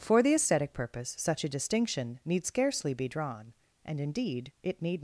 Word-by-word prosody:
For 230 +2 +7
the 285 +3 +6
aesthetic 160 - +4
purpose 120 -1 -6
such 160 -2 0
a 155 - -1
distinction 140 - -1
need 175 +2 0
scarcely 255 - +1
be 130 0 -4
drawn, 120 -6 -6 0.3
and 155 -2 -5
indeed 145 - -3
it 185 -2 -4
need. 175 +2 -1
155 Hz, 180 wpm, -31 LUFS, 130-185 Hz, 0.3 s, For